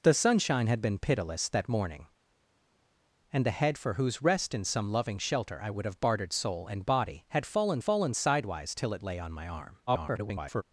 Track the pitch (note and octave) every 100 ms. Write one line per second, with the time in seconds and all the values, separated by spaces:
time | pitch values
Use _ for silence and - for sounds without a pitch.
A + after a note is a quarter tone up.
0 | E3+ D3 A#3 A#3 - C3 A2+ A#2 G#2+ G2+
1 | - C3 E2+ E2 - A2 F#2+ A2+ F#2 D2
2 | D#2+ _ _ _ _ _ _ _ _ _
3 | _ _ _ C3+ A#2+ - D3+ D3 B2+ G2+
4 | C3 - D#3 F#3 - A#2 F#2 A#2 G#2 A2+
5 | A#2 G2 - C3+ - D#2+ G#2 G2+ G2+ F#2+
6 | B2 G#2+ F#2 - A2 F2 F#2 G2 G2 C3
7 | A2+ C#2+ _ D3 - G#3+ G#3 C#3+ - G#3
8 | E3+ - D3 C#3+ G#2+ E2 D2 - A#2+ G2
9 | F#2+ F2+ E2+ D#2 E2+ D#2+ C#2 - - B2
10 | - A2+ G2+ G2 C#2+ A2+ -